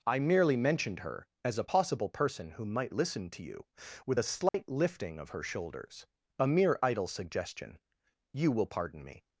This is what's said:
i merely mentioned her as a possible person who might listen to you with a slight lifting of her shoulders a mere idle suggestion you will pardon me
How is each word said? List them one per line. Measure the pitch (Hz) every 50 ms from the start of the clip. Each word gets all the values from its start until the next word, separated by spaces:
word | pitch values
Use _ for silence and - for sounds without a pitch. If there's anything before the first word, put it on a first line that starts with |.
| _
i | 120 123
merely | 135 139 156 185 185 180 156 131
mentioned | 120 120 143 165 - - 120 92 82
her | - 71 58 - - _ _ _ -
as | 123 107 110
a | 107
possible | - - - - - 143 113 107 95
person | - - 147 139 - - 85 80
who | 80 - 113
might | 101 107 123 131 -
listen | - 110 170 175 - 117 92 85
to | - -
you | 87 65 50 50 - _ _ - - - - - -
with | - 131 120
a | 110 -
slight | - - 180 190 - 196 - -
lifting | 135 135 170 175 - - - 85 80 78
of | 73 -
her | - 82
shoulders | - - - 104 85 80 67 65 - - - - - _ _ _ _ _ _ -
a | 135
mere | 135 151 180 196 180 143 -
idle | - 127 120 104 92
suggestion | 85 - - 95 82 - 95 87 - - - - 53 - - _ _ _ _ _ _ _ _ _ _
you | - 135 165 156
will | 123 110 98
pardon | - - 90 87 85 69 76 69
me | 69 76 - _ _ _ _